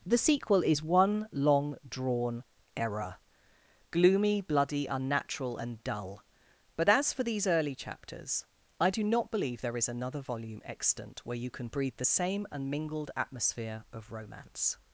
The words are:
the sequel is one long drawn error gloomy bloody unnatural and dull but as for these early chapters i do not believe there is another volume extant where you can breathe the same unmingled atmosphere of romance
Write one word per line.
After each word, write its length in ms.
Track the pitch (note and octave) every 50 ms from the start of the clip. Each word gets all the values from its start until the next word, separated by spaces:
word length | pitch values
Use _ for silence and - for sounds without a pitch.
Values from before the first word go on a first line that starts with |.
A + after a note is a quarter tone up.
| -
the 140 | F3 A3+
sequel 460 | A#3+ - - D4+ C4+ - - G#3 F#3 -
is 180 | D3+ D#3 C#3+
one 460 | D#3 D#3 F3 F3+ F#3+ G3+ G#3 G#3+ G#3+ -
long 460 | - C#3 C#3 D3 C#3+ C#3+ C#3+ D3 D3 - -
drawn 560 | A#2+ - C3 C3 C3 B2 A#2+ A#2+ A#2+ A#2+ A#2 A#2+ _ _ _ _ _ _
error 420 | A2+ A#2 A2+ G2+ G#2+ G#2+ F#2 F2+ - _ _ _ _ _ _ _ _ _ _ _ _ _ _
gloomy 500 | - E3+ F3 F#3 F#3+ G3 G#3 G#3 G#3 G3+
bloody 460 | F#3+ - D3+ C#3+ C#3+ C#3+ D3+ C#3+ C#3+
unnatural 720 | - C3 C3 C3 C3+ C#3+ C#3+ - - - - C3+ B2 A#2+
and 260 | - A#2+ A#2+ A#2 A2 _
dull 400 | C3 A2 G#2 G2 F#2 G2 - _ _ _ _ _ _ _ _ _ _ _
but 140 | - E3 G3+
as 240 | G#3+ C4 D4 - -
for 100 | - A#3+
these 220 | A#3 A3+ G#3 F#3+
early 300 | G3+ E3+ E3 D3+ C#3+ C#3
chapters 680 | - - A2 - - - - - - - - - - - _ _ _ _ _ _ _
i 100 | E3 F#3+
do 140 | F#3+ A3+ G#3
not 260 | G#3 A3+ A#3+ - -
believe 320 | - G#3 E3 B2+ B2 A#2+
there 160 | - A#2+ A#2
is 120 | A#2+ A2+ -
another 320 | A#2+ A#2+ B2 C3 C3+ C#3+
volume 400 | C3 - A#2+ A2+ A2+ A2+ A2 G#2+ -
extant 560 | - A#2+ _ - - - - A2+ G#2+ G#2+ - -
where 140 | B2 B2
you 140 | A#2+ A#2+ B2+
can 160 | - - B2
breathe 300 | A#2 - C#3+ C#3 C3 -
the 100 | - B2+
same 420 | - - - F3+ F3+ G3 G3+ G#3 -
unmingled 640 | - C#3 C3+ C3+ C#3+ D3 D#3 D3+ D#3 D#3 D3 - -
atmosphere 680 | B2 B2 - C3 A#2+ - - - - A2+ A2 A2 A2 G#2+ _
of 220 | - A#2 G#2+ - A2+
romance 640 | A2 A2 G#2+ A2 G#2 - - _ - - - - - _ _